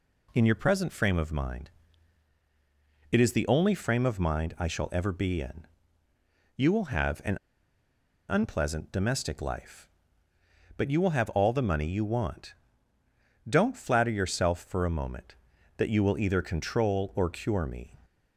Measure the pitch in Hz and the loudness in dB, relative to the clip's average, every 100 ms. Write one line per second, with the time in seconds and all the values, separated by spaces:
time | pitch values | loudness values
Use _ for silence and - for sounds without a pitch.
0 | _ _ _ 123 113 110 185 196 180 - | _ _ _ 2 4 4 2 0 -2 -2
1 | 104 87 78 78 65 62 - _ _ _ | 2 2 0 -4 -4 -8 -14 _ _ _
2 | _ _ _ _ _ _ _ _ _ _ | _ _ _ _ _ _ _ _ _ _
3 | _ 117 120 113 98 135 196 185 - 120 | _ 4 4 2 2 4 4 0 0 0
4 | 127 98 82 78 80 - 85 - 78 90 | 0 0 0 0 -2 -4 -6 -4 -4 -2
5 | 98 87 98 87 67 80 - _ _ _ | -4 -2 -2 -2 -6 -10 -20 _ _ _
6 | _ _ _ _ _ - 139 214 165 92 | _ _ _ _ _ 0 2 2 -2 0
7 | 71 76 - 98 _ _ _ _ _ _ | 0 -2 -4 -6 _ _ _ _ _ _
8 | _ _ - 104 110 - 76 80 87 98 | _ _ -4 -2 -2 -2 -2 -4 -6 -2
9 | 104 135 - - 69 62 - - - _ | -2 -2 -6 -6 -6 -6 -10 -20 -20 _
10 | _ _ _ _ _ _ _ - 123 151 | _ _ _ _ _ _ _ -6 0 2
11 | 190 147 110 101 104 131 117 76 78 95 | 2 2 0 2 2 2 0 0 0 -2
12 | 104 120 107 - - - _ _ _ _ | -2 -2 -4 -8 -18 -20 _ _ _ _
13 | _ _ _ _ 113 143 240 262 - 120 | _ _ _ _ 2 2 2 -2 0 2
14 | 117 104 92 - 87 87 - 95 87 80 | 2 0 -2 2 0 0 -4 -2 0 0
15 | 67 62 - - _ _ _ - 101 107 | -4 -8 -16 -20 _ _ _ -4 0 4
16 | 98 - 98 92 - 80 - 117 110 98 | 2 2 0 0 0 -4 -2 -2 0 -2
17 | 98 - 87 - - 101 71 60 60 - | -4 -2 -2 -2 -2 -2 -2 -8 -14 -20
18 | _ _ _ | _ _ _